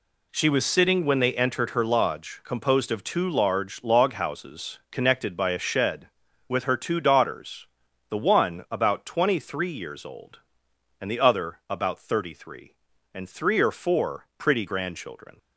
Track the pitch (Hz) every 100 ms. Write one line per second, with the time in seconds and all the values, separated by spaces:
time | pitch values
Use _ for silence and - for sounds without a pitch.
0 | _ _ _ - 151 139 - - 180 185
1 | 147 135 127 123 123 - 117 123 113 117
2 | 95 78 - - - 123 139 135 - 110
3 | - 170 185 143 101 95 98 - 117 117
4 | 135 - 82 71 67 73 - - _ -
5 | 127 131 107 87 92 90 - 135 113 78
6 | - _ _ _ _ 127 135 127 - 170
7 | 139 135 101 67 - - - _ _ _
8 | _ 107 139 202 95 87 - 104 107 98
9 | - - 151 165 - 143 180 139 80 73
10 | 73 60 50 - _ _ _ _ _ _
11 | 98 113 131 101 85 - _ 95 95 82
12 | - 110 87 76 - 67 73 _ _ _
13 | _ 95 92 - 165 214 120 - 180 170
14 | 90 71 _ _ - 123 95 95 92 85
15 | - 58 - - _